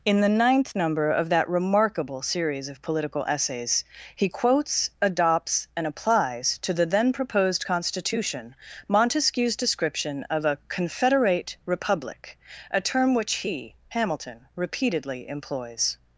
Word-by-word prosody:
In 205 -2 +4
the 205 - +5
ninth 245 +5 +4
number 155 -4 +1
of 165 +1 0
that 165 -2 +3
remarkable 175 -7 +1
series 145 -4 -2
of 140 -2 -15
political 155 -3 -3
essays, 120 -5 0 0.3
he 195 - +1
quotes, 260 +10 +2
adopts, 175 -4 +2
and 165 -1 -3
applies 150 - +1
to 185 - -1
the 170 0 +2
then 220 +9 +3
proposed 200 -9 0
Constitution, 180 - -2 0.3
Montesquieu's 240 +2 +3
description 155 - -1
of 155 -1 -1
a 145 -1 +1
"CONFEDERATE 195 +2 +1
REPUBLIC," 180 +3 -4 0.3
a - - +2
term 260 0 +2
which 225 -3 +1
he - - -6
(Hamilton) 140 - -4
repeatedly 160 - -3
employs. 125 - -3
175 Hz, 125 wpm, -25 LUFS, 150-220 Hz, 0.3 s, the